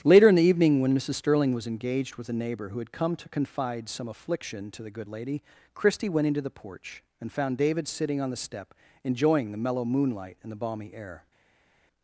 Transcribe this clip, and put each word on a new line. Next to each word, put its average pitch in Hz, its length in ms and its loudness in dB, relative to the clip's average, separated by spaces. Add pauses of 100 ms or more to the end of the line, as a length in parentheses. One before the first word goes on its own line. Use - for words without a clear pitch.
Later 196 240 10
in 196 80 8
the 170 60 6
evening, 165 400 6
when 131 140 2
Missus 135 220 -2
Sterling 147 360 2
was 113 140 -4
engaged 123 480 -4
with 117 120 -10
a 120 60 -6
neighbor, 117 360 -6
who 107 100 -8
had 113 120 -10
come 170 260 -2
to - 120 -20
confide 123 580 -6
some 120 200 -10
affliction 110 640 -8
to - 100 -16
the 110 80 -12
good 101 200 -12
lady, 120 360 -8 (320)
Christie 202 340 2
went 156 180 0
into 147 140 0
the 135 100 -8
porch, - 520 -18 (160)
and 113 140 -12
found 135 240 -4
David 156 280 0
sitting 143 360 -4
on 131 100 -4
the 120 60 -8
step, - 360 -14 (300)
enjoying 131 480 0
the 104 60 -8
mellow 127 260 -2
moonlight 117 580 -2
and 110 120 -12
the 104 60 -14
balmy 110 340 -8
air. 95 320 -14 (800)